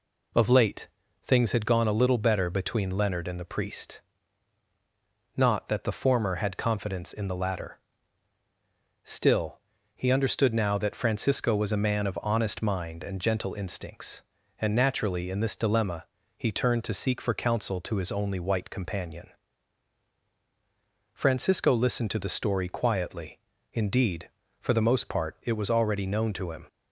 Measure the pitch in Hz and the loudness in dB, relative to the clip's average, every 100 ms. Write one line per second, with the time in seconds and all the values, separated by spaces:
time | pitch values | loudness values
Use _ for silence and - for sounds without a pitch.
0 | _ _ _ - 110 127 113 - - _ | _ _ _ 0 6 6 4 0 -14 _
1 | _ _ - 127 117 120 107 117 113 107 | _ _ 2 2 4 0 2 2 2 2
2 | 123 123 113 104 90 92 - 113 95 95 | 2 4 2 2 0 -2 -2 -2 0 0
3 | 101 90 85 90 87 - 98 - - - | 0 -2 -4 -6 -6 -6 -4 -4 -6 -12
4 | _ _ _ _ _ _ _ _ _ _ | _ _ _ _ _ _ _ _ _ _
5 | _ _ _ - 127 107 - 107 - - | _ _ _ 2 2 2 -2 -2 -2 0
6 | 135 123 104 87 101 - 120 107 101 92 | 0 2 0 -2 -4 -2 -2 -2 -2 -4
7 | 90 - 98 92 92 92 82 - _ _ | -6 -6 -4 -2 -2 -4 -8 -14 _ _
8 | _ _ _ _ _ _ _ _ _ _ | _ _ _ _ _ _ _ _ _ _
9 | - - 147 107 80 - _ _ _ _ | -6 2 4 4 0 -10 _ _ _ _
10 | 127 135 135 - 131 113 104 101 104 - | 0 2 2 2 2 2 0 0 -2 -2
11 | 117 107 - - - 104 104 104 104 104 | -2 2 2 2 2 0 2 0 2 0
12 | 101 90 104 110 110 - 107 92 85 82 | 0 -2 0 0 0 0 0 -2 -4 -8
13 | 80 95 113 110 98 95 95 - 87 - | -8 -2 0 0 -2 -4 -2 -4 -4 -6
14 | - - _ _ _ _ 107 107 135 - | -6 -6 _ _ _ _ 0 2 2 0
15 | 104 90 90 98 110 - 107 113 101 82 | -2 -2 -2 -2 -2 0 2 2 0 -4
16 | - _ _ _ 117 - 123 120 - - | -10 _ _ _ -4 0 0 0 0 0
17 | - 123 - 110 120 117 - 92 - 101 | 0 0 -2 -2 0 0 0 -4 -2 -2
18 | 95 104 101 95 87 95 - - 90 101 | 0 0 -2 -2 0 -2 -2 -8 -4 -4
19 | 87 85 - _ _ _ _ _ _ _ | -4 -10 -14 _ _ _ _ _ _ _
20 | _ _ _ _ _ _ _ _ _ _ | _ _ _ _ _ _ _ _ _ _
21 | _ - 139 127 - 190 151 120 120 - | _ 0 2 2 2 4 2 2 2 2
22 | 113 104 95 - 107 95 92 - 117 101 | 0 -2 0 0 0 0 -2 -2 0 0
23 | 90 85 82 - _ _ _ 117 104 123 | -2 -8 -12 -14 _ _ _ -4 0 2
24 | 117 85 - _ _ _ - 113 110 131 | 0 -2 -10 _ _ _ 0 2 2 0
25 | - 87 80 - - 110 101 113 110 101 | 0 -2 -4 -6 -6 -2 0 0 0 0
26 | 95 104 113 101 90 73 71 _ _ | -2 0 -2 -2 -6 -8 -14 _ _